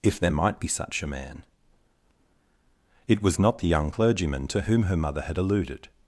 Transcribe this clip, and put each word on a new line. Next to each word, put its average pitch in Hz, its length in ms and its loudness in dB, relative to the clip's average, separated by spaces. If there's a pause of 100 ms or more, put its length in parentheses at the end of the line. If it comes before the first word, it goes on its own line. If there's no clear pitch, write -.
If - 160 2
there 82 120 2
might 80 280 0
be - 80 -10
such - 360 -6
a 76 40 -8
man 67 360 -10 (1600)
it 110 140 4
was 95 160 4
not 104 220 4
the 90 80 0
young 78 240 2
clergyman 87 600 0
to 101 140 -2
whom 113 200 2
her 92 140 0
mother 76 260 -2
had 85 160 -4
alluded. 92 500 -2 (200)